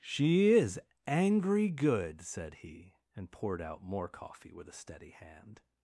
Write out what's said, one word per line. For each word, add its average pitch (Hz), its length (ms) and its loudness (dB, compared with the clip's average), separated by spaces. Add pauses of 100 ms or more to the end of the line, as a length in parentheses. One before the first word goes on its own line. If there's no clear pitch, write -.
"She 175 480 4
is 151 300 4 (240)
angry 196 640 2
good!" 110 540 0
said 80 420 -10
he, 82 300 -16 (220)
and 92 120 -10
poured 95 300 -6
out 80 240 -8
more 92 240 -6
coffee - 460 -16
with 85 160 -16
a - 100 -16
steady 78 300 -16
hand. 87 500 -20 (240)